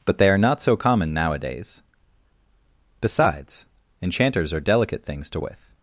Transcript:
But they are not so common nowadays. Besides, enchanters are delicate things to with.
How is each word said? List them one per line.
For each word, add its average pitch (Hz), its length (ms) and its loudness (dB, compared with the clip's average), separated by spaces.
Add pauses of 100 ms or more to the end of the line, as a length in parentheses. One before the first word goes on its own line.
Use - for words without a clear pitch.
But 90 120 0
they 98 120 6
are 98 80 4
not 117 240 2
so 123 140 4
common 107 380 0
nowadays. 76 720 -4 (1160)
Besides, 95 640 0 (360)
enchanters 90 520 0
are 80 60 -2
delicate 101 460 0
things 71 260 -10
to - 100 -6
with. - 280 -12 (140)